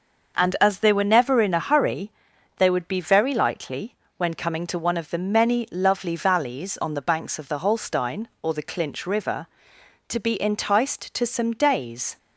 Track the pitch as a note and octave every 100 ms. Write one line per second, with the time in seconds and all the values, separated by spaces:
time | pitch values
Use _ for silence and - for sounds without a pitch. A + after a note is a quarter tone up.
0 | _ _ _ - F3+ - G#3 F#3+ G#3+ G3+
1 | G3+ A3 B3 B3+ G3+ E3+ - D4 D3 B2+
2 | G3+ _ _ _ _ _ F#3 F3+ E3 F#3
3 | E3 G3 B3+ C4 B2 - - C3+ A3 _
4 | _ _ F3 D#3+ E3+ D#3+ E3+ F3 E3 F3
5 | D#3+ E3+ F#3 A3 A#3 A#3+ A#3 F3+ F#3+ F#3+
6 | F3+ E3 F#3+ F3+ C3 B2+ F#3+ - D#3 D3
7 | C3+ D#3+ D#3 - C#3+ D3 F3+ A3+ - C#3+
8 | B2 D#3 A3+ _ D#3+ D3+ - - D3+ -
9 | F3+ G#3 G3+ A2 F3 _ _ - - _
10 | _ A#3 A3+ A3+ G#3 G#3 - G#3 C4+ -
11 | - - A#3+ - A#3 A3+ D4 G#3+ A#2+ A#2+
12 | - - _